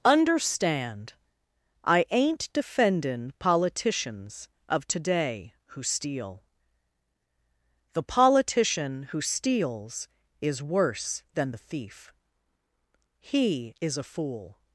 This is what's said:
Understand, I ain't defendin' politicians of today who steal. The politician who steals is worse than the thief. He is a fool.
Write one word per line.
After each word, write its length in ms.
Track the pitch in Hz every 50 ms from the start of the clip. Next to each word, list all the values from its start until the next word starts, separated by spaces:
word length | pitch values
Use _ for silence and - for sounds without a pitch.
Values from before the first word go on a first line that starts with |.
| _
Understand, 1080 | 247 285 311 320 330 330 311 - - - - 196 170 156 139 123 120 110 101 110 - - _ _ _ _ _ _ _ _ _ _ _ _ _ -
I 220 | - 170 175 - _
ain't 400 | - 240 269 302 320 - - - _
defendin' 800 | 196 185 - - - 240 202 190 170 143 135 127 120 120 131 -
politicians 1120 | _ - 185 175 170 180 175 - - - 233 - - - 123 107 98 98 104 - - - _ _ _ _
of 200 | - 151 151 139
today 680 | - - 175 151 180 180 170 156 131 117 101 90 113 _ _ _
who 160 | _ - - -
steal. 580 | - - - - 147 139 131 110 98 92 98 _ _ _ _ _ _ _ _ _ _ _ _ _ _ _ _ _ _ _ _ _ _ _ _ _ _ _ _ _ _ _
The 80 | 165
politician 1000 | - - - 247 254 262 269 269 262 - - 240 226 - - 170 147 135 135 135 139 -
who 100 | - 156
steals 840 | 143 - - - - 262 254 226 175 131 117 107 104 113 - - - _ _ _ _ _ _ _
is 220 | 143 147 143 120 143
worse 600 | 143 170 196 180 135 104 - - - - - _ _ _
than 160 | 165 139 135
the 80 | 117
thief. 560 | - _ _ - 147 113 92 - - - - _ _ _ _ _ _ _ _ _ _ _ _ _ _ _ _ _ _ _ _ _ _
He 560 | _ - - 277 262 220 165 127 117 113 - _
is 160 | 165 160 131
a 80 | 143
fool. 560 | 131 - - 180 156 139 123 110 95 - 101 _ _ _